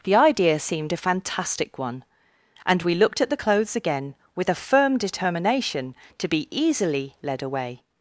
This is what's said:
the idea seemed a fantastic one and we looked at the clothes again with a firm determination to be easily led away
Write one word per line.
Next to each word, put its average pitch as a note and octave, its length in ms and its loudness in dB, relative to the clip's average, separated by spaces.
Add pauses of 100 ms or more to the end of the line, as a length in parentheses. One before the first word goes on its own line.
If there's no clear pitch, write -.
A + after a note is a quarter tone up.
the F#3+ 120 2
idea G#3 440 6
seemed D#3 320 -4
a E3+ 60 0
fantastic - 800 -4
one C3 260 -8 (640)
and F#3 180 2
we E3+ 140 0
looked G3 260 2
at B3 80 0
the C#4+ 80 -2
clothes G#3+ 400 0
again C#3 380 -4 (220)
with F3+ 140 0
a F3 60 0
firm C4+ 440 2
determination F3+ 960 -2 (240)
to F3+ 100 -4
be D#3 220 0
easily E3+ 720 0
led C3+ 200 -4
away C3 400 -6 (180)